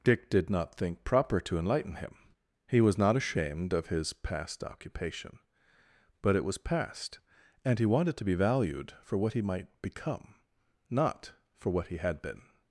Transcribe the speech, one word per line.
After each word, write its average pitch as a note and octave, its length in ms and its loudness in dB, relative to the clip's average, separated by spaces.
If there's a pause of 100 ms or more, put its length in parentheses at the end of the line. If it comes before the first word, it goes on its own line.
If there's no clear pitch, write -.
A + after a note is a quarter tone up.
Dick - 260 2
did F#2+ 200 2
not F2 260 -2
think F2 280 -6
proper B2+ 380 2
to - 180 -4
enlighten G2 360 -2
him. - 400 -14 (320)
He A#2+ 140 4
was G#2 160 6
not G#2 180 6
ashamed F2 580 -2
of E2 140 0
his D#2+ 260 -2
past - 500 -8
occupation; - 760 -10 (840)
but G2+ 140 6
it F2 80 4
was F#2 140 -4
past, - 640 -4 (440)
and B2 140 2
he A2+ 80 2
wanted C#3+ 320 2
to A2 80 -8
be F#2+ 80 2
valued F2+ 680 0
for - 160 -4
what G#2+ 160 0
he A#2+ 80 0
might F#2+ 260 -4 (140)
become, - 600 -8 (480)
not - 440 -2 (200)
for - 160 -4
what F2 180 0
he F2 100 -8
had E2 240 -4
been. - 300 -12 (180)